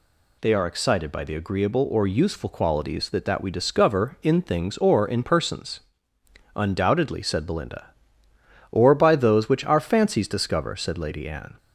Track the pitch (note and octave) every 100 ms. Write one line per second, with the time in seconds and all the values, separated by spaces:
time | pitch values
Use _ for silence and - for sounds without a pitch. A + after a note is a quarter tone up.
0 | _ _ _ _ A#2 G#2 F2 - - G2+
1 | D2+ - D2 D#2 E2 G2 G2+ A#2+ C3+ A2
2 | G2 G2+ G3 - G#2+ - F2 D2+ D2+ D#2+
3 | - G2 - F#2+ G2 F2 - - G#3+ G2
4 | B2 - D#3+ E3+ - F2 F2+ - F#3+ C3
5 | G#2 A#2 B2 - - - - - _ _
6 | _ _ _ - _ - G2+ F#2+ F#2 D3+
7 | D#3 E2+ - F2+ D#2 E2 A#1+ - - _
8 | _ _ _ _ _ - - - B2 D3
9 | D#3+ D#3 A#2+ G#2+ G#2+ C3+ C#3+ D3+ - A3+
10 | G#3+ - F#2+ G2+ - E2 C2+ G2+ - E2+
11 | D2+ - C2+ D2+ - - _